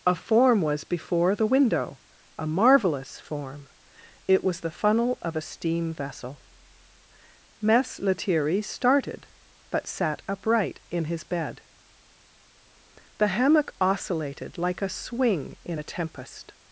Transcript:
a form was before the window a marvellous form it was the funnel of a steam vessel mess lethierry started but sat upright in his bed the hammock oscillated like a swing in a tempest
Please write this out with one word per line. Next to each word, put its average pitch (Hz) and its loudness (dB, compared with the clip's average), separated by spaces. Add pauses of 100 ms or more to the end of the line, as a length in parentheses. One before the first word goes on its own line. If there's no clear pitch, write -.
a 180 2
form 233 4
was 151 0
before 175 0
the 214 0
window 208 2 (380)
a 156 -4
marvellous 180 2
form 143 -8 (600)
it 190 4
was 180 -2
the 160 -4
funnel 233 0
of 160 -4
a 156 -2
steam 165 -4
vessel 139 -10 (1200)
mess 220 2
lethierry 180 0
started - -2 (420)
but - -4
sat 156 -4
upright 202 -2 (100)
in 170 -2
his 160 -4
bed 147 -4 (1600)
the 208 4
hammock 269 2
oscillated 175 -2
like 180 -2
a 190 -2
swing 190 -2
in 165 -4
a 151 -4
tempest - -10 (180)